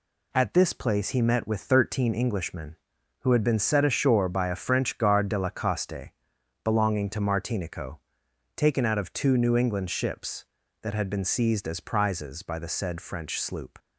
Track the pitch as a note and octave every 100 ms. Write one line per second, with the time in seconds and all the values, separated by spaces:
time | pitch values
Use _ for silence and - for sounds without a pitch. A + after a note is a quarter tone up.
0 | _ _ _ C3 B2 F3+ F#3 - A#2+ G#2
1 | G2+ B2+ A#2 A#2 G#2+ G#2 - C3 - -
2 | A#2+ G#2 B2 G2+ - F2+ D2+ D#2 _ _
3 | _ _ C3 B2 A2 A2+ - D3 C#3+ -
4 | C#3+ A2 F#2 F#2 F#2 F2 - B2+ C3 -
5 | G#2+ G2+ G#2 G#2 F#2 - G#2 F2 - D2
6 | C2+ _ _ _ _ _ - A2 G#2+ G#2+
7 | G2+ G#2+ G2+ G2 - A2+ D#2+ - C2+ C#2+
8 | _ _ _ _ _ - D3+ C#3 A#2 G#2+
9 | F#2+ - C#3 B2+ A#2+ A#2+ B2 G2+ F#2 -
10 | A2 - - - - _ _ _ G#2+ G#2+
11 | G2 G2 F#2 - A#2 G#2+ D#2+ E2+ - G#2+
12 | G#2 F2+ C#2+ D2+ - E2 E2+ - F#2 E2+
13 | - F2 D#2+ - - E2+ C2 - _